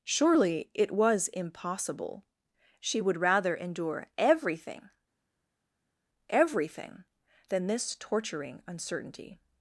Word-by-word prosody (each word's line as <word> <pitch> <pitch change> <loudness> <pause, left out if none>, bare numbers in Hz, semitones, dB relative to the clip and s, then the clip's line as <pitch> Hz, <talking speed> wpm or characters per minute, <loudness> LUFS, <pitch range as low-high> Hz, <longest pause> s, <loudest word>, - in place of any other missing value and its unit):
Surely 285 - +4
it 210 - +2
was 215 -1 +4
impossible. 180 - -6 0.5
She 225 - -1
would 190 -4 +1
rather 180 +1 +4
endure 170 -3 -6
everything, 175 - +1 1.4
everything, 225 - +1 0.4
than 190 -2 -1
this 225 +4 -2
torturing 195 -9 -5
uncertainty. 175 -3 -9
185 Hz, 85 wpm, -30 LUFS, 170-225 Hz, 1.4 s, Surely